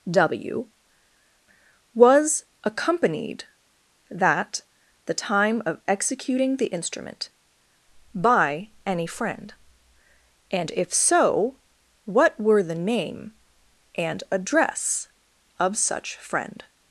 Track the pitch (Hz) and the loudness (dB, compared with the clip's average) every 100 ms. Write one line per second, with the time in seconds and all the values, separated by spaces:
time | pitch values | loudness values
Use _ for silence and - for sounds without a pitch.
0 | - 180 156 117 - - 247 _ _ _ | 2 2 2 0 -6 -8 -8 _ _ _
1 | _ _ _ _ _ _ _ _ _ 226 | _ _ _ _ _ _ _ _ _ 8
2 | 240 277 302 - _ _ 214 214 - 339 | 8 8 4 -4 _ _ -6 -2 -2 0
3 | 233 156 110 - - _ _ _ _ _ | 0 -2 -8 -12 -18 _ _ _ _ _
4 | _ 180 180 156 - - _ _ _ _ | _ 0 2 2 -4 -10 _ _ _ _
5 | - 254 - 202 208 226 - - - 202 | -8 -6 -2 0 2 0 -4 -6 -4 -2
6 | - 269 - 254 262 262 240 175 165 - | -2 -6 -4 -2 -2 -2 -4 -4 -8 -10
7 | - - - _ _ _ _ _ _ - | -14 -14 -16 _ _ _ _ _ _ -20
8 | _ 185 226 233 151 147 208 - - 175 | _ 0 2 4 2 -2 -10 -10 -6 -4
9 | 165 - 220 - 208 - - _ _ _ | -4 -6 -6 -6 -14 -20 -20 _ _ _
10 | _ _ _ _ _ 185 160 - 175 - | _ _ _ _ _ -4 -4 -4 -2 0
11 | - 349 226 151 233 - _ _ _ _ | 2 4 4 2 -2 -4 _ _ _ _
12 | - 202 320 - 214 214 170 165 185 240 | 0 4 4 2 2 2 2 -4 -2 -2
13 | 156 - - _ _ _ _ _ _ - | -4 -10 -16 _ _ _ _ _ _ -8
14 | 165 - - 190 190 311 - - - - | -6 -8 -4 -6 0 2 2 -2 -6 -6
15 | - _ _ _ _ - 185 214 - - | -8 _ _ _ _ -4 -2 0 -4 -4
16 | - - - 160 - - - _ _ | -8 -16 -6 -6 -6 -14 -20 _ _